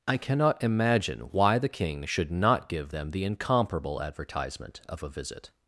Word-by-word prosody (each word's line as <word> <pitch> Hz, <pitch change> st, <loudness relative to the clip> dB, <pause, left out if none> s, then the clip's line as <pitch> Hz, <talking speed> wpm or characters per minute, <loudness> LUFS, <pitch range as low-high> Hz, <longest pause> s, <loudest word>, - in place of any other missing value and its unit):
I 130 Hz, -, +3 dB
cannot 145 Hz, +2 st, +2 dB
imagine 115 Hz, -2 st, +2 dB
why 100 Hz, +4 st, +5 dB
the 140 Hz, -, 0 dB
King 75 Hz, -, -4 dB
should 85 Hz, +1 st, -1 dB
not 105 Hz, +9 st, +3 dB
give 75 Hz, -4 st, -6 dB
them 75 Hz, -1 st, -7 dB
the 95 Hz, +4 st, -3 dB
incomparable 105 Hz, -, 0 dB
advertisement -, -, -8 dB
of -, -, -11 dB
a -, -, -7 dB
visit. -, -, -10 dB
105 Hz, 170 wpm, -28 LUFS, 85-125 Hz, -, why